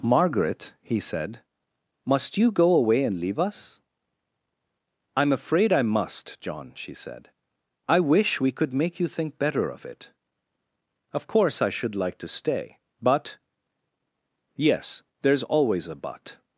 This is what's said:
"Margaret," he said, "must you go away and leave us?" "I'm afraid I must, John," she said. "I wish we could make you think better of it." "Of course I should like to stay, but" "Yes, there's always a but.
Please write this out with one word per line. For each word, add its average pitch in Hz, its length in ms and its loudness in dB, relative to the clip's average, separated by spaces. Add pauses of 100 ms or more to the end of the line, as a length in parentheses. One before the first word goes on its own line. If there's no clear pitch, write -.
"Margaret," 120 760 0
he 113 180 -2
said, 90 420 -6 (640)
"must 135 320 0
you 220 140 4
go 175 220 4
away 127 300 4
and 101 160 -2
leave 95 200 -2
us?" - 420 -6 (1300)
"I'm 143 160 2
afraid 175 400 2
I 156 100 4
must, - 600 -2
John," 73 340 -10
she - 180 -14
said. 60 360 -14 (580)
"I 165 120 2
wish 175 420 2
we 135 100 4
could 131 220 -4
make 156 260 -2
you 175 80 0
think 156 300 -6
better 139 320 -2
of 62 160 -12
it." - 260 -14 (1000)
"Of - 140 -6
course 196 340 2
I 104 80 2
should 104 260 -4
like 90 240 -2
to 85 80 -8
stay, - 520 -4 (240)
but" 131 340 2 (1160)
"Yes, - 480 0 (180)
there's 139 220 2
always 107 460 0
a 78 60 -10
but. - 440 -12 (180)